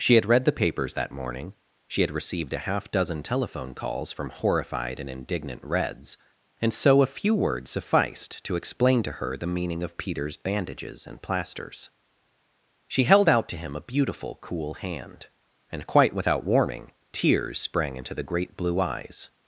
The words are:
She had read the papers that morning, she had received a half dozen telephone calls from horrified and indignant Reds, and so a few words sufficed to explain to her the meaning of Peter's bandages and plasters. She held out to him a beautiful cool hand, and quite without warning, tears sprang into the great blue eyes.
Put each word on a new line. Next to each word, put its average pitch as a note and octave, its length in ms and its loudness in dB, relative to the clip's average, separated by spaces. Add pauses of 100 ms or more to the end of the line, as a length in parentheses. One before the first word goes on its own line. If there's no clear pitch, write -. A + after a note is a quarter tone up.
She A#2+ 140 6
had G#2+ 100 8
read A#2+ 200 4
the D3 60 6
papers D2 440 0
that C2 160 -4
morning, C2+ 420 -6 (340)
she - 140 -2
had E2+ 80 4
received D2+ 440 -2
a D2 120 -6
half G2 240 -2
dozen E2+ 320 0
telephone D2 540 -4
calls B1 360 -4
from C#2+ 200 -6
horrified C2 680 0
and C#2 80 -6
indignant C2 560 -4
Reds, C#2+ 540 -2 (420)
and A2+ 140 2
so C#3 300 6
a C3 120 0
few A3 200 2
words C#2+ 340 0
sufficed - 800 0
to F#2 100 -2
explain B2 480 2
to - 80 -2
her C2 240 -4
the F2 200 -2
meaning F2 280 -2
of E2+ 140 -6
Peter's D2+ 400 -4
bandages F2+ 680 -4
and A#1 160 -14
plasters. - 680 -4 (1000)
She - 160 2
held F#3+ 240 6
out A#2+ 220 4
to F2 80 -6
him D2+ 180 -6
a D#2+ 160 -8
beautiful A#2 480 -2
cool D#2 360 -4
hand, D#2 520 -8 (420)
and D2+ 160 -8
quite - 280 4
without D#2+ 320 0
warning, D#2 480 0 (180)
tears C#2 480 2
sprang D2 380 0
into C2 180 -8
the - 80 -4
great F2 320 -2
blue F2 240 0
eyes. C2+ 520 -4 (180)